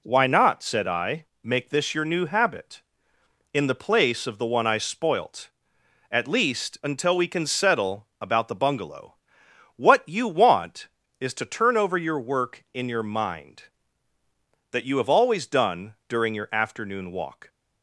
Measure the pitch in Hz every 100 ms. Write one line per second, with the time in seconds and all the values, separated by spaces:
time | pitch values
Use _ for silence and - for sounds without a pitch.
0 | - 127 131 165 240 - - 113 92 87
1 | 90 156 _ _ 117 127 - 147 143 156
2 | 156 175 165 202 233 110 - - _ _
3 | _ _ _ _ _ 147 139 131 - 226
4 | 131 117 - 107 117 120 113 110 - -
5 | 160 110 - - - _ _ _ _ _
6 | _ 117 120 226 170 120 - - 143 143
7 | 180 180 175 180 151 - 196 151 95 101
8 | _ _ 98 113 113 98 135 135 80 71
9 | - _ _ _ _ _ _ - 147 269
10 | - 190 240 160 233 110 85 - - _
11 | _ _ 131 - 117 - 233 226 202 180
12 | 160 156 117 135 123 - _ 127 123 117
13 | 107 110 104 82 71 - - _ _ _
14 | _ _ _ _ _ _ _ 123 120 139
15 | 113 175 254 208 123 135 107 87 104 _
16 | _ 117 113 107 104 110 110 - 101 98
17 | 90 90 69 - - _ _ _